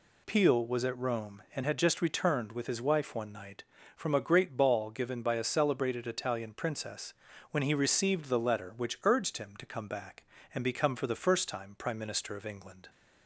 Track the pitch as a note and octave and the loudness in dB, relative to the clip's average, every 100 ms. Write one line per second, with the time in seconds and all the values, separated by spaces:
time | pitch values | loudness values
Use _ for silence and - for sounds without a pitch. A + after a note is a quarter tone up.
0 | _ _ - G#3+ F#3 A#2+ A#2 B2 B2+ B2 | _ _ -2 4 6 6 2 0 0 0
1 | B2+ A#2 G#2 G2+ - - C3 C3+ E3+ - | -2 -2 -4 -12 -8 -4 -2 2 2 2
2 | E3 - F3+ C#3 G#2+ A2+ A#2+ A#2 C3 D3+ | -2 0 0 0 -2 -6 -4 -2 2 2
3 | C#3+ A#2 G#2+ G#2 G2 G2+ - - - - | 0 -6 -6 -10 -14 -16 -20 -20 -20 -6
4 | D#3 C#3+ A#2+ F3 F3 B2+ C3+ A#2 G#2+ A2 | 0 0 6 4 4 4 6 6 2 -4
5 | B2 A#2+ A#2 A#2 A2 D#3+ D3 C3+ C3 B2 | -4 0 0 0 0 2 2 2 0 0
6 | A#2+ A2+ C3 A#2 A2 G#2+ E3 D3 G#2+ G#2+ | -4 -4 -2 -2 -4 -4 -4 -4 -8 -10
7 | - - - - - - C3 D3 C#3 - | -14 -16 -20 -20 -4 -2 2 2 2 2
8 | F#3+ F#3 C#3 B2 A#2+ A2 F#2 A2+ A#2+ - | 2 0 2 2 2 0 -2 -4 -4 0
9 | G3+ B3+ G3+ - G2+ G2+ - A#2 G#2 G#2 | 2 2 0 -6 -12 -14 -8 -8 -6 -8
10 | G2 - _ - - C3+ B2 B2 D3 B2 | -8 -18 _ -20 -8 -2 -2 2 0 0
11 | A#2+ A2+ F#3 F3+ - G2 G2 G2+ B2+ A2 | -4 0 2 0 0 -8 -12 -6 -6 -4
12 | G#2+ G2+ - G2+ G#2+ G2+ F#2 F#2 F2+ _ | -4 -6 -6 -8 -8 -10 -16 -20 -20 _
13 | _ _ | _ _